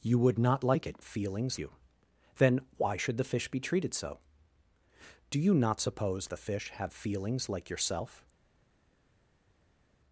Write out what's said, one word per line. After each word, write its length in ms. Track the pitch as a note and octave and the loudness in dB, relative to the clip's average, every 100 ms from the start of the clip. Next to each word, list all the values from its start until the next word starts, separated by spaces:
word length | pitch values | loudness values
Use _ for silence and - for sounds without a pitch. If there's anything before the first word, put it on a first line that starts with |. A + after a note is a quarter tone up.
You 160 | A2+ A#2+ | 2 4
would 220 | B2 A2 | 4 4
not 240 | B2 C3+ | 2 4
like 240 | B2+ C3+ - | 2 2 0
it, 160 | - | -12
feelings 560 | - - G2+ G2 B2+ - | -8 -6 -4 -4 -4 -4
you? 160 | C#2+ - _ _ _ _ _ - | -8 -12 _ _ _ _ _ 4
Then 240 | C3 B2+ - - | 4 4 -2 -4
why 200 | G#2 G2 | -2 -2
should 200 | - A#2 | -2 -2
the 80 | |
fish 240 | C3+ B2 - | -2 -2 -2
be 100 | C3 | -6
treated 340 | - F3+ D3+ | -2 -2 -2
so? 240 | - D2 - _ _ _ _ _ _ _ _ - - _ | -6 -8 -10 _ _ _ _ _ _ _ _ -20 -20 _
Do 80 | C#3+ | 2
you 160 | F3+ | 4
not 260 | F3 A2+ G#2+ | 6 4 2
suppose 460 | G#2+ - G2+ F#2+ - | -2 -2 -2 -2 -6
the 80 | - | -8
fish 340 | - G2+ - | -4 -4 -6
have 220 | - F#2 | -8 -8
feelings 560 | - G#2+ G2+ G2+ B2+ - | -6 -6 -4 -4 -4 -4
like 200 | F#2+ - | -6 -6
yourself? 560 | E2+ - F2 G#2+ - _ _ _ _ _ _ _ _ _ _ _ _ _ _ _ _ _ _ _ | -6 -4 -4 -6 -14 _ _ _ _ _ _ _ _ _ _ _ _ _ _ _ _ _ _ _